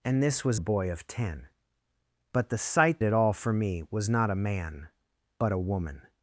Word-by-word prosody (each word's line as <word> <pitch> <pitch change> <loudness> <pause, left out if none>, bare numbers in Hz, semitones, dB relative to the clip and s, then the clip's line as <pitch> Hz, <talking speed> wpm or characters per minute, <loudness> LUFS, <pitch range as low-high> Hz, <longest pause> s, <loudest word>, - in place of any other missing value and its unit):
And 130 +1 +2
this 145 +1 +1
was 125 -4 +2
a - - -1
boy 95 0 0
of 85 +1 -9
ten. 110 -10 -6 0.8
But 125 -4 +1
the 115 - -2
sight 160 +4 +4
it 110 -1 +3
all 110 -1 +5
for 115 - -3
me 100 -6 -1
was 105 0 -2
not 115 -2 +3
a 95 - -1
man, 85 -7 -4 0.5
but 110 -3 +1
a 95 - 0
woman. 90 -6 -4
105 Hz, 200 wpm, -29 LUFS, 90-115 Hz, 0.8 s, all